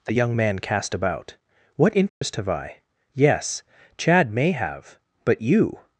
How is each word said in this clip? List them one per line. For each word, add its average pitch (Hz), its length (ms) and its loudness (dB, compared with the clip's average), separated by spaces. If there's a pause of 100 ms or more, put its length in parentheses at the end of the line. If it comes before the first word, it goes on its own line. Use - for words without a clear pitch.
The 113 80 -4
young 117 260 0
man 107 240 0
cast - 340 -4
about. 92 440 -4 (380)
"What 165 220 2
interest - 400 -2
have 98 140 -4
I?" 71 300 -6 (340)
"Yes. 123 500 0 (320)
Chad 165 340 2
may 131 220 0
have. 78 460 -8 (260)
But - 180 2
you?" 143 380 2 (200)